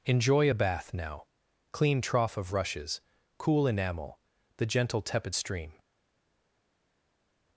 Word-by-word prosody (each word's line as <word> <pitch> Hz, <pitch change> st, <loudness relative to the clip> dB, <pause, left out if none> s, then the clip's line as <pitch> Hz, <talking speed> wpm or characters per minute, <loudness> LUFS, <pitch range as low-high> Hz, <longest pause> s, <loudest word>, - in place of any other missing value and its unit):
Enjoy 135 Hz, +4 st, +5 dB
a 135 Hz, -, +4 dB
bath 95 Hz, -6 st, -1 dB
now: 80 Hz, -5 st, -7 dB, 0.5 s
clean 145 Hz, -3 st, +3 dB
trough 115 Hz, -2 st, +1 dB
of 100 Hz, -1 st, -6 dB
rushes, 95 Hz, -2 st, -2 dB, 0.4 s
cool 150 Hz, -3 st, +3 dB
enamel, 90 Hz, -, -3 dB, 0.4 s
the 115 Hz, -, -1 dB
gentle 120 Hz, -1 st, +1 dB
tepid 95 Hz, 0 st, -2 dB
stream. 80 Hz, -7 st, -3 dB
110 Hz, 110 wpm, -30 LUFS, 90-130 Hz, 0.5 s, Enjoy